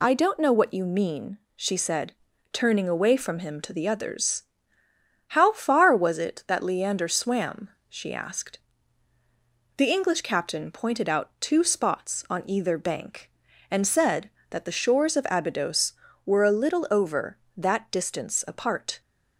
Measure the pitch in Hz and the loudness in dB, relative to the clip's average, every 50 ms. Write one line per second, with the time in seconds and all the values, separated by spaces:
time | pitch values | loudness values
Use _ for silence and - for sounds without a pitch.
0 | - 240 269 262 320 381 392 - 311 277 240 214 - - - 185 185 180 180 196 | 4 2 4 4 2 0 2 2 2 4 4 4 4 2 0 -4 -2 0 0 0
1 | 202 175 151 135 104 - 202 - _ _ _ _ - - 190 180 - - 165 151 | 0 0 -2 -6 -8 -10 -12 -14 _ _ _ _ -4 -4 -2 -2 -2 -2 -2 -4
2 | 135 165 _ _ _ _ _ _ _ _ - - 240 233 220 202 185 180 175 165 | -4 -6 _ _ _ _ _ _ _ _ -4 0 2 4 4 2 2 0 0 2
3 | 196 226 254 262 - - 165 170 180 156 151 151 - - 185 170 156 202 220 208 | 4 4 4 2 0 -6 -6 -6 -6 -8 -10 -10 -12 -8 -6 -4 -2 -2 -4 -4
4 | - - - - - - - - _ _ _ _ _ _ _ _ _ _ _ _ | -6 -10 -6 -4 -4 -4 -4 -6 _ _ _ _ _ _ _ _ _ _ _ _
5 | _ _ _ _ _ _ - 302 349 415 427 - - - 269 311 359 370 269 196 | _ _ _ _ _ _ 2 4 4 4 4 0 0 2 4 6 6 6 6 6
6 | 175 165 165 160 165 - - - _ - 185 - - 180 185 180 190 202 202 185 | 4 0 0 -2 -4 -6 -6 -12 _ -4 -4 -2 -2 -2 -2 -2 0 -2 0 -2
7 | 175 170 - - - 240 247 240 175 135 - - 202 - _ _ _ _ - - | -2 -2 -2 -2 -2 0 -2 -2 -2 -4 -6 -10 -16 -18 _ _ _ _ -16 -12
8 | - - - - - - 185 - - - - - _ _ _ _ _ _ _ _ | -10 -8 -8 -8 -8 -8 -10 -10 -12 -12 -18 -20 _ _ _ _ _ _ _ _
9 | _ _ _ _ _ _ _ _ _ _ _ _ _ _ _ - 277 240 330 392 | _ _ _ _ _ _ _ _ _ _ _ _ _ _ _ 0 2 2 2 0
10 | 370 370 330 330 - - 220 175 170 - - 156 156 156 - - - 233 240 226 | 0 0 -2 -2 -2 0 0 0 0 -2 -8 -8 -8 -10 -10 -6 -4 -4 -2 -2
11 | 208 170 156 147 - _ _ _ - - 302 320 349 - - - 247 202 - - | -2 0 0 -2 -2 _ _ _ -2 2 2 4 4 2 0 0 0 0 0 -2
12 | _ - - - - - - - - - 196 196 175 185 165 151 - 180 160 - | _ -8 -8 -8 -6 -6 -6 -6 -4 -2 -2 -2 0 0 -2 -2 -2 -4 -4 -4
13 | - - - - - _ _ _ _ _ _ _ _ _ - 196 196 - - 320 | -8 -14 -18 -20 -20 _ _ _ _ _ _ _ _ _ -2 0 0 2 2 2
14 | 330 247 165 151 180 - _ _ _ _ - 170 - 180 - - - 240 247 277 | 2 2 2 -2 -6 -10 _ _ _ _ -10 -8 -8 -6 -6 -2 2 4 4 4
15 | 302 320 - 285 262 - 185 175 151 - - 151 143 135 156 - - - - _ | 4 2 0 -2 -2 0 -2 0 0 -2 -4 -4 -4 -2 0 0 -2 -2 -4 _
16 | _ - _ _ _ - 196 202 208 208 208 214 254 311 370 349 311 - 208 208 | _ -20 _ _ _ 2 4 4 6 4 4 4 2 2 0 0 0 2 2 2
17 | 196 160 156 135 - - - _ _ _ _ 196 170 185 208 226 220 _ - 185 | 2 2 -2 -4 -4 -4 -10 _ _ _ _ -4 0 0 0 0 -2 _ -4 -4
18 | - - - 151 127 - - - - - - - - 240 190 - _ - - - | -4 -4 -6 -8 -8 -4 -6 -6 -6 -6 -12 -4 -4 -4 -4 -2 _ -10 -12 -12
19 | _ _ _ _ _ _ _ | _ _ _ _ _ _ _